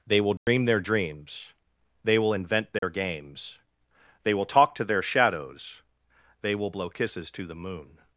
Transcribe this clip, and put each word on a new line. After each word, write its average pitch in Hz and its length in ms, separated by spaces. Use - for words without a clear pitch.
They 104 140
will 101 120
dream 120 320
their 113 140
dreams. 85 720
They 110 140
will 110 160
invent 104 400
their 98 160
games. 82 680
They 107 100
will 98 140
talk - 280
to 120 100
their 101 180
shadows. 82 800
They 104 120
will 101 160
blow 90 220
kisses 90 420
to 92 140
the 82 100
Moon. 82 420